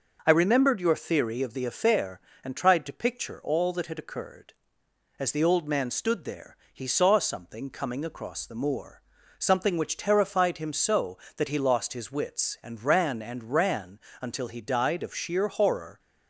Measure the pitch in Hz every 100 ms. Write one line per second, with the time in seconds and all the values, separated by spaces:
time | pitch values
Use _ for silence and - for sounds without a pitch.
0 | _ _ - 160 180 247 269 214 175 151
1 | - 165 113 120 127 123 123 - 226 208
2 | 95 90 _ _ 131 131 185 175 147 -
3 | 254 247 - 87 - 160 180 175 160 156
4 | - 127 85 76 - _ _ _ _ _
5 | _ _ 135 147 165 180 151 147 127 -
6 | 220 214 120 90 - - _ - 131 -
7 | 185 208 - 95 87 113 135 - 131 127
8 | 160 - 101 82 - 113 143 123 92 -
9 | _ _ _ _ - 185 202 175 151 -
10 | 202 208 196 190 180 - 156 - - 214
11 | 95 92 - - 139 147 135 120 - 123
12 | 110 143 127 - - - 117 113 120 180
13 | 160 117 110 123 110 147 196 123 92 101
14 | - - 123 - 120 120 110 123 131 170
15 | 113 - - 175 202 - 208 101 82 98
16 | _ _